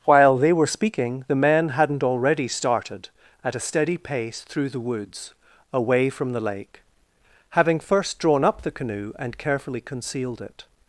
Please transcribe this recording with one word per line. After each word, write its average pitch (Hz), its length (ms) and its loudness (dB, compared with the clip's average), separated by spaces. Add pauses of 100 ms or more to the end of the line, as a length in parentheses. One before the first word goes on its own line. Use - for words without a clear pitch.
While 139 320 8
they 147 140 4
were 160 160 2
speaking 131 600 -4
the 143 80 0
men 151 340 2
hadn't 143 340 0
already 131 440 0
started 110 600 -4 (340)
at 127 120 -4
a 113 40 -6
steady 160 380 -2
pace 117 500 -8
through 139 220 -2
the 123 100 -6
woods, 113 540 -8 (400)
away 127 360 2
from 131 240 -6
the 120 60 -4
lake, 101 440 -8 (640)
having 165 300 2
first - 380 0
drawn 147 260 2
up 214 180 0
the 160 100 -6
canoe 104 460 -8
and 120 200 -8
carefully 139 440 -4
concealed 123 600 -8
it. - 220 -16 (240)